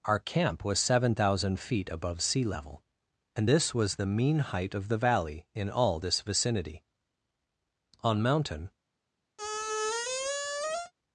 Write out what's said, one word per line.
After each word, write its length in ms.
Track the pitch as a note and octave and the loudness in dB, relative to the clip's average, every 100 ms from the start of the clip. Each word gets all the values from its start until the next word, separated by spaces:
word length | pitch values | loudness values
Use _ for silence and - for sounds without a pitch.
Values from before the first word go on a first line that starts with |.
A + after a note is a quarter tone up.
Our 120 | - G#2 | 2 0
camp 480 | - E3 D#3+ E2 | 2 0 2 0
was 140 | G2+ G2 | -2 0
seven 340 | - B2 A#2+ | 4 4 4
thousand 460 | A2 G2+ G2 G2+ F#2+ | 4 4 4 2 -2
feet 300 | - A2+ F#2 | 0 -2 -2
above 300 | E2+ F2+ E2+ | -4 -4 -2
sea 220 | - C3+ | 0 0
level, 380 | A2+ E2 D2 - _ _ _ _ _ | 0 -4 -10 -16 _ _ _ _ _
and 120 | - | 0
this 300 | A2 D#3 - | 4 4 2
was 220 | A#2+ G#2 | 0 0
the 100 | - | 0
mean 340 | G2 G#2 C3 D#3 | 0 2 2 2
height 360 | C#3 F#2+ F#2+ | 0 -2 -2
of 140 | G#2 G2+ | -4 -2
the 80 | A2 | 0
valley 500 | B2 A2+ D#2+ D#2 - | 2 2 0 -8 -10
in 160 | A2 G2+ | -6 -4
all 280 | A#2+ A#2+ D#2+ | 2 2 2
this 220 | F2+ - | -2 -4
vicinity. 640 | - F#2+ B2 A2+ D#2 D#2+ _ _ _ _ _ _ _ _ _ _ _ _ | -2 -2 0 -2 -4 -12 _ _ _ _ _ _ _ _ _ _ _ _
On 180 | A#2 G#2+ | 0 2
mountain 500 | A2+ D#3 D3 D#2 F2+ _ _ _ _ _ _ - G#4 G#4+ G#4+ G#4+ G#4+ A#4 B4 C5 C5+ C#5+ C#5+ C#5+ D#5 E5 F5 _ _ | 2 2 0 -6 -10 _ _ _ _ _ _ -12 -8 -6 -4 -2 -2 -2 -4 -4 -4 -4 -6 -6 -4 -6 -8 _ _